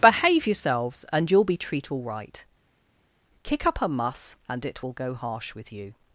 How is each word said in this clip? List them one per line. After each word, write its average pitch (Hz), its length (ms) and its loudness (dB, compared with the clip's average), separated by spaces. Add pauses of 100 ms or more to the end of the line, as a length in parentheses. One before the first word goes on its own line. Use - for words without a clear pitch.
"Behave 320 460 6
yourselves, 123 640 0
and 160 160 2
you'll 196 140 8
be 185 140 0
treat - 340 -6
all 135 100 -4
right. 107 420 -10 (1000)
Kick - 240 -2
up - 140 -2
a 240 60 0
muss, 127 480 -4 (140)
and 123 160 -8
it 127 180 -8
will 127 120 -8
go 127 220 -8
harsh 117 380 -10
with 113 200 -16
you." 101 220 -12 (200)